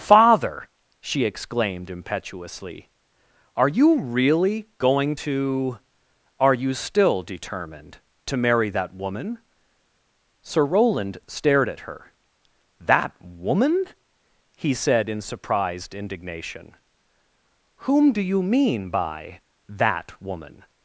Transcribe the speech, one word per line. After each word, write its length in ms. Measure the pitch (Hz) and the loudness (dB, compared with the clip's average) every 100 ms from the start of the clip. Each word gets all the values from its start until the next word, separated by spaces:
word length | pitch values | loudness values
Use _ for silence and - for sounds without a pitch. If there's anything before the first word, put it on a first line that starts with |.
"Father," 640 | - 110 160 214 117 71 - _ _ _ | 8 8 8 4 2 -8 -16 _ _ _
she 260 | - 135 | -8 -2
exclaimed 640 | 113 - - 120 107 90 90 | -2 -4 -6 -2 -2 -4 -10
impetuously, 960 | 90 87 101 - 92 87 - 92 85 - _ _ _ _ _ _ - | -12 -6 -8 -8 -14 -14 -14 -14 -14 -20 _ _ _ _ _ _ 0
"are 100 | 135 | 2
you 320 | 175 302 311 | 6 4 4
really 680 | 131 120 131 160 190 220 208 _ | 0 0 2 2 0 -2 -10 _
going 380 | 131 139 143 | 2 2 0
to 680 | 147 151 135 135 135 131 120 _ _ _ _ _ _ | -4 -4 -2 -2 -2 -4 -6 _ _ _ _ _ _
are 140 | 135 | 2
you 220 | 127 131 | 4 0
still 480 | 131 - 208 190 101 | -4 -2 2 2 2
determined 800 | 90 90 - 95 80 78 76 - _ _ - | -4 -12 -8 -8 -10 -14 -18 -20 _ _ -6
to 100 | 131 | -2
marry 320 | 120 117 107 | 2 2 2
that 260 | 95 92 | -2 -6
woman?" 440 | 92 95 98 185 240 _ _ _ _ _ _ _ _ _ _ | -6 -6 -6 -8 -10 _ _ _ _ _ _ _ _ _ _
Sir 240 | - 170 143 | -4 -2 2
Roland 500 | 185 240 143 98 95 - | 2 2 0 -4 -8 -14
stared 420 | - 147 139 117 | -2 2 4 2
at 180 | 78 - | -4 -14
her. 240 | 76 - _ _ _ _ _ _ _ | -16 -18 _ _ _ _ _ _ _
"'That 360 | 82 139 147 _ | 2 2 2 _
woman'?" 680 | 87 87 92 160 285 359 370 - _ _ _ _ _ _ | -20 -8 -2 2 2 0 -2 -10 _ _ _ _ _ _
he 160 | 156 | -2
said 340 | 127 - 120 107 | 0 2 2 0
in 140 | 107 | -6
surprised 720 | - 113 - 107 92 90 90 | -8 -12 -2 -2 -2 -6 -12
indignation. 800 | 98 101 92 90 82 - 87 82 80 _ _ _ _ _ _ _ _ _ _ - | -12 -10 -10 -10 -10 -12 -14 -18 _ _ _ _ _ _ _ _ _ _ _ 0
"Whom 240 | 285 294 | 4 4
do 80 | 214 | 2
you 220 | 185 190 | 0 0
mean 480 | 185 254 262 117 92 | 2 2 2 0 -2
by 500 | 95 82 78 80 87 _ _ - | -4 -4 -8 -14 -18 _ _ -20
'that 540 | 95 113 85 - - | 0 0 0 -8 -14
woman'?" 460 | 98 90 73 90 _ _ | -10 -10 -12 -20 _ _